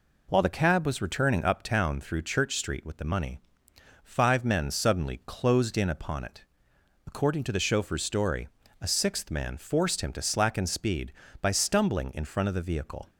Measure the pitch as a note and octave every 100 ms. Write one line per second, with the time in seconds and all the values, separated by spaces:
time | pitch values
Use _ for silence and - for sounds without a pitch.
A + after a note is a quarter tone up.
0 | _ _ - G2+ F#2 - D#3+ F#3 D3+ C3
1 | F#2+ - C3+ G2 F2+ F#2+ - A2 E2+ C#2
2 | - D#2+ D#2+ - C3+ - - C2+ D#2 -
3 | D2+ F#2+ C2+ C2 _ _ _ - - -
4 | - - A#2+ B2+ A#2+ G2 C#2+ - A#2 F#2
5 | C#2 B1 - - B2 B2 A2+ A2 F#2+ E2
6 | - D2 A#1+ - - _ _ _ _ _
7 | - - C#3+ D#3 B2+ G2 - G#2+ - D#2
8 | - G#2 G#2 C2 B1 _ _ _ - -
9 | G3+ - - D2+ B1+ B1+ - D3+ F3+ -
10 | C#2+ B1+ - - A2 G2+ F2+ - A2+ D#2+
11 | B1+ - - - G2 G2 - G#3 G#3 F2+
12 | C2 D2 D#2 - G2 F2+ F2 D#2+ D2+ C2+
13 | -